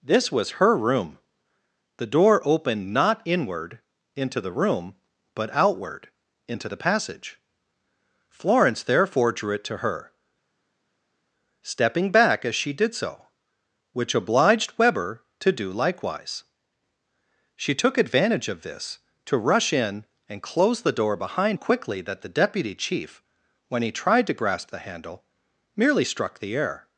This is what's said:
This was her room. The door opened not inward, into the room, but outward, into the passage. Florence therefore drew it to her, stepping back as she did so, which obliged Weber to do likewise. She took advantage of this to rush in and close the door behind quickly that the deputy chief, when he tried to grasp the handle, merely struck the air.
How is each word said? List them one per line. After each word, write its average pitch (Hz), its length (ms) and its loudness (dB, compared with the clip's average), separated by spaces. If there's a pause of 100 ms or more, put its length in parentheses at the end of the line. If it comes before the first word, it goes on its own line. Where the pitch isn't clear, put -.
This 202 280 2
was 113 300 0
her 214 140 6
room. 110 440 0 (760)
The 120 100 -6
door 185 360 6
opened 113 480 0
not 180 320 2
inward, 104 560 -4 (360)
into 131 260 -4
the 92 100 -6
room, 101 440 -2 (400)
but 107 180 -4
outward, 139 540 0 (400)
into 117 200 -6
the 98 120 -6
passage. - 600 -4 (920)
Florence 180 520 2
therefore 131 500 2
drew 104 220 -4
it 104 100 -6
to 107 140 -8
her, 90 340 -6 (1500)
stepping 170 500 -2
back 175 340 4
as 113 100 -2
she - 160 -4
did 220 220 -2
so, - 320 -8 (680)
which 120 220 -4
obliged 135 640 2
Weber 120 440 0 (180)
to 190 120 2
do 110 180 -6
likewise. 107 760 -4 (1120)
She - 160 -2
took 254 240 2
advantage 120 500 2
of 92 140 -8
this - 380 -12 (260)
to 135 120 0
rush 165 360 2
in 107 320 -2 (240)
and 101 120 -10
close 214 400 0
the 139 120 0
door 107 240 0
behind 185 420 -2
quickly - 460 -2
that 98 200 -10
the 98 80 -12
deputy 143 440 0
chief, - 480 -8 (460)
when 120 160 -2
he 113 80 -2
tried 214 360 2
to 143 60 -2
grasp 98 380 -4
the 92 80 -12
handle, 85 440 -14 (520)
merely 226 300 2
struck - 340 -6
the 107 160 -8
air. 120 300 -4 (120)